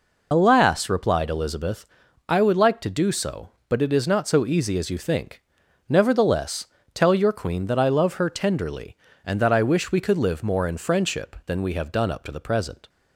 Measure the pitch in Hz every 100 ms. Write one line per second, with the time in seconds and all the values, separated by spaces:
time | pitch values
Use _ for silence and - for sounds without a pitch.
0 | _ _ _ 160 202 254 135 80 - 92
1 | - 85 80 80 78 78 85 110 - _
2 | _ _ - 175 214 185 220 226 104 95
3 | 196 - - 53 - _ _ 120 139 139
4 | 131 202 - 151 113 165 110 92 85 90
5 | - 131 - - _ _ _ _ _ 156
6 | 220 247 202 82 73 - - _ _ -
7 | 170 190 208 214 90 90 95 123 135 139
8 | 180 - 175 - 202 165 78 69 - -
9 | _ _ - 101 117 113 113 175 - 190
10 | - 185 101 80 107 95 90 85 - 180
11 | 190 - - - - 90 95 85 78 110
12 | 113 71 78 73 - 113 80 - _ _
13 | _